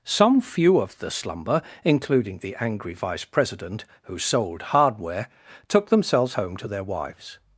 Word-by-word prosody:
Some 240 Hz, +6 st, +5 dB
few 185 Hz, -7 st, +4 dB
of -, -, -5 dB
the -, -, -8 dB
slumber, 85 Hz, -, -2 dB, 0.2 s
including 130 Hz, -, +1 dB
the 95 Hz, +3 st, -9 dB
angry 105 Hz, -7 st, -5 dB
vice 90 Hz, -, -5 dB
president, -, -, -3 dB, 0.2 s
who -, -, -11 dB
sold 85 Hz, -1 st, -2 dB
hardware, 110 Hz, -13 st, +2 dB, 0.4 s
took 205 Hz, 0 st, +3 dB
themselves 185 Hz, -, +3 dB
home 95 Hz, -2 st, -4 dB
to 110 Hz, -, -9 dB
their 100 Hz, -2 st, -6 dB
wives. 95 Hz, -1 st, -9 dB
115 Hz, 150 wpm, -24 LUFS, -, 0.4 s, Some